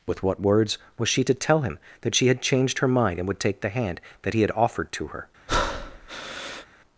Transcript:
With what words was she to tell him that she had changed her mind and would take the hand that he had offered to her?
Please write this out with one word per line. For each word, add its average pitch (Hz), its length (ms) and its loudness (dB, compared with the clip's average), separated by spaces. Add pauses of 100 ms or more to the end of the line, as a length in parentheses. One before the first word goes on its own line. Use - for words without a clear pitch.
With - 180 -6
what 95 180 0
words 104 360 4 (200)
was 113 120 -2
she - 140 2
to 131 100 2
tell 156 280 2
him 101 180 -4 (220)
that 117 140 -2
she 127 120 4
had 127 140 4
changed 131 380 2
her 139 80 2
mind 117 320 2
and 90 80 -2
would 95 120 -4
take - 220 0
the 110 80 -2
hand 104 320 -4 (220)
that 98 100 -2
he 110 80 4
had 92 100 4
offered 107 420 -2
to 78 140 -8
her? - 200 -12 (1700)